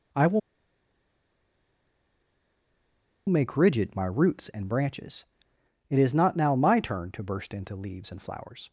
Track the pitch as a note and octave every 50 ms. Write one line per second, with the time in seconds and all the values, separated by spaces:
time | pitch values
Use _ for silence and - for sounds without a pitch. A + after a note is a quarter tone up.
0 | _ _ _ C#3 D3 E3+ G3+ G#3+ _ _ _ _ _ _ _ _ _ _ _ _
1 | _ _ _ _ _ _ _ _ _ _ _ _ _ _ _ _ _ _ _ _
2 | _ _ _ _ _ _ _ _ _ _ _ _ _ _ _ _ _ _ _ _
3 | _ _ _ _ _ G3+ F3+ D3+ C3 - - C#3 E3+ G3 D3 A2+ F#2+ - - G2
4 | F#2+ F#2 F#2 B2+ E3+ F#3+ - - - - - G#2+ G2 F#2+ A2+ C3 C#3+ C#3 - -
5 | - - - - - _ _ _ _ _ _ _ _ _ _ _ _ _ C#3+ C3+
6 | C3+ B2+ B2+ D#3 F3 F#3 - F3 D3+ D3 C#3 B2+ C#3 F3 A#3 A#2+ - - G#2 F#2
7 | E2+ F2+ - - G2+ F#2+ G2 F#2+ - - - G2+ F#2+ - G#2 F#2+ G2 G2+ F#2 F#2
8 | - - G2 F#2+ - - - - - - A#2+ - - -